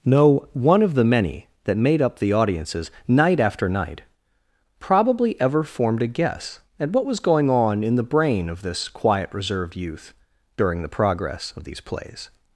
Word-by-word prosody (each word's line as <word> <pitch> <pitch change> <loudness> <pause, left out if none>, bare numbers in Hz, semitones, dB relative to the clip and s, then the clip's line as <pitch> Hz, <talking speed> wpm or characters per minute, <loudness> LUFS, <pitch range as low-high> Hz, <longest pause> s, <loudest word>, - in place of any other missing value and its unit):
No 145 +2 +5
one 160 - +4
of 200 -8 +2
the 120 - +4
many 115 - +1 0.2
that 100 0 -1
made 145 +7 +3
up 125 -2 0
the 100 0 0
audiences 85 -7 -2 0.2
night 155 +8 +4
after 105 -3 0
night, 95 -2 -5 0.8
probably 235 +4 +2
ever 135 +5 +1
formed 115 -6 -2
a 120 - +1
guess 130 +9 -4 0.2
at 145 -2 -3
what 260 +9 +1
was 245 -6 -3
going 155 -7 +2
on 110 -4 +2
in 115 +2 0
the 120 -1 -2
brain 130 - +1
of 85 +3 -11
this 85 -2 -5
quiet - - 0
reserved 95 -3 -5
youth 85 -4 -11 0.4
during 85 -1 -1
the 75 - -9
progress - - -3
of - - -15
these - - -12
plays. - - -12
120 Hz, 175 wpm, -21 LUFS, 95-150 Hz, 0.8 s, No